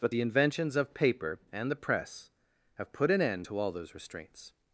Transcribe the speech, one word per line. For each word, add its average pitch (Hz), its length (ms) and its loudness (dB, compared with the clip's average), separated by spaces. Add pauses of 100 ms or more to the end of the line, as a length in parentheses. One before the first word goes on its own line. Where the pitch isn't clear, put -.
But 117 100 2
the 117 140 2
inventions 143 540 2
of 139 180 0
paper 80 460 2 (120)
and 113 180 -4
the 151 40 -2
press - 560 -4 (440)
have - 180 -10
put 147 180 2
an 196 100 4
end 95 280 0
to 101 120 -6
all 101 140 0
those 85 240 -10
restraints. - 580 -16 (200)